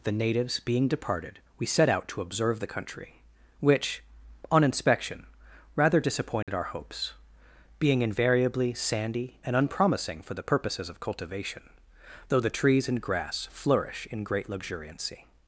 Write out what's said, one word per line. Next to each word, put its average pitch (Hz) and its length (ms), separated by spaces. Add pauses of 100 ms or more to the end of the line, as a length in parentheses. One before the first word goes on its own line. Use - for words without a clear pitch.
The 107 80
natives 113 480
being 123 280
departed, 95 520 (200)
we 117 80
set 160 200
out 98 200
to - 140
observe 110 380
the 107 140
country, - 480 (380)
which, - 440 (460)
on 156 140
inspection, - 640 (480)
rather 156 240
disappointed 107 560
our 87 180
hopes, - 400 (640)
being 139 240
invariably 123 720
sandy 117 720
and 123 100
unpromising 131 680
for - 100
the 90 100
purposes - 460
of 87 100
cultivation, 95 680 (600)
though 131 100
the 113 100
trees 135 380
and 123 140
grass 85 500
flourish - 580
in 107 140
great 101 240
luxuriancy. 82 760 (220)